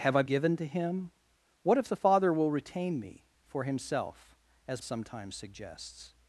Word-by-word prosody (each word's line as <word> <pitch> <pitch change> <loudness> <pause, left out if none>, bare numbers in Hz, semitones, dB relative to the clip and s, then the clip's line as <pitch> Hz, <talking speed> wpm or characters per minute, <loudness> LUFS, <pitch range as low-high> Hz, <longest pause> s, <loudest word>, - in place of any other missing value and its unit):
Have 135 -1 +3
I 140 - +7
given 140 +5 +2
to 165 - -4
him? 175 +2 -3 0.5
What 225 +7 +7
if 265 - +1
the 210 - -1
Father 195 -2 +6
will 155 -1 +3
retain 170 +1 -3
me 95 -5 -15 0.2
for 135 -2 -5
himself, 135 -1 -4 0.3
as 130 -2 -5
sometimes 115 -5 -8
suggests? 60 - -13
140 Hz, 160 wpm, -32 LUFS, 120-175 Hz, 0.5 s, I